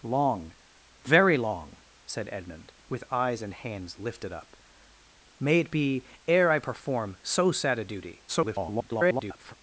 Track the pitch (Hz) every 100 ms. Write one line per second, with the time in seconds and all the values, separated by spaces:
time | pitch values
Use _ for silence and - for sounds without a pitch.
0 | 113 131 139 104 80 - _ _ _ _
1 | 120 165 196 147 113 90 73 - _ _
2 | - - 104 101 87 82 - _ - 127
3 | - 127 127 117 104 - 120 101 90 -
4 | 110 - 95 85 - - - - - -
5 | _ _ _ _ 135 170 - 156 143 131
6 | - - - 175 175 156 131 117 - 123
7 | 104 92 - - 185 - 143 120 101 101
8 | 87 - - - 135 101 90 107 - 110
9 | 175 127 107 - - -